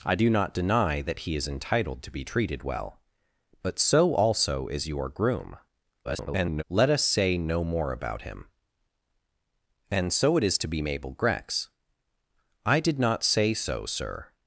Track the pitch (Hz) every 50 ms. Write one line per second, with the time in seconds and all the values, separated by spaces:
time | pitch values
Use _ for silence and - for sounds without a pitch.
0 | - - 92 92 113 117 110 104 98 - - 92 90 92 110 120 107 82 73 73
1 | 69 82 - - - 90 78 73 69 73 69 69 - - - 117 110 73 65 62
2 | - - - 69 67 - - 127 113 92 73 - - 67 65 - - - - _
3 | _ _ _ _ _ _ _ _ _ _ _ _ - 92 - - - - 143 151
4 | 175 180 - - 104 113 107 - - - 69 67 65 - 69 73 69 80 73 69
5 | 67 67 - - 104 123 120 - - 50 - - _ _ _ _ _ _ _ _
6 | _ - - - - - - 95 90 87 78 76 78 _ 87 101 127 139 151 139
7 | - - - 107 98 92 90 87 82 80 82 85 85 85 82 82 78 67 64 -
8 | 65 58 55 - - - - - - _ _ _ _ _ _ _ _ _ _ _
9 | _ _ _ _ _ _ _ _ _ _ _ _ _ _ _ _ _ _ 101 98
10 | 90 90 - - - 143 170 165 113 95 - - - 82 80 78 73 76 71 69
11 | 69 65 67 - - 117 95 - - - - - - _ _ _ _ _ _ _
12 | _ _ _ _ _ _ _ _ _ _ _ _ _ 107 131 160 156 165 147 135
13 | 123 113 113 - - - - 110 107 110 110 - - - 65 55 50 - - -
14 | 64 50 50 - - - _ _ _